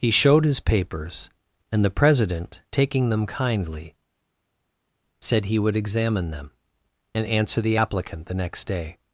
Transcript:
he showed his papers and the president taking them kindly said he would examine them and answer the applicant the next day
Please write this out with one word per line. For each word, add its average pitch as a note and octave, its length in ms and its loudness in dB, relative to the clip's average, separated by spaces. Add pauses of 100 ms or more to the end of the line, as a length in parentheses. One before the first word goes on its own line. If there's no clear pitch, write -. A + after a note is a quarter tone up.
he A#2+ 80 2
showed D3 360 4
his D3 140 0
papers E2 680 -2 (420)
and G#2+ 140 2
the G2 60 2
president G#2+ 680 2 (100)
taking C3+ 380 0
them A2 180 0
kindly E2+ 680 -4 (1300)
said A2 240 0
he G#2+ 140 0
would G#2 180 0
examine G#2+ 540 0
them D2 180 -10 (640)
and A2 140 -2
answer A2 340 0
the A2 160 2
applicant G2 520 -2
the F#2 80 -6
next F2+ 300 -4
day E2+ 340 -6 (140)